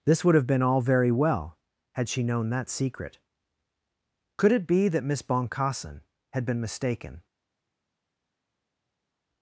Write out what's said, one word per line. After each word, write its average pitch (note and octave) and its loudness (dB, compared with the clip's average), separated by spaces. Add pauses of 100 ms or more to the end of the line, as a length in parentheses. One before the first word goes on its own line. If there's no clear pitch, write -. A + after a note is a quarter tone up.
This D#3 2
would E3+ 6
have C#3 4
been C3 2
all C3 2
very B2 4
well A#2 0 (360)
had B2 -4
she B2+ -2
known A#2 -2
that B2 -4
secret. - -6 (1160)
Could G3+ 4
it A3 0
be F#3 2
that D#3 0
Miss C#3 -2
Boncassen B2 -4 (320)
had B2+ -4
been A#2+ -2
mistaken? A2+ -6 (2250)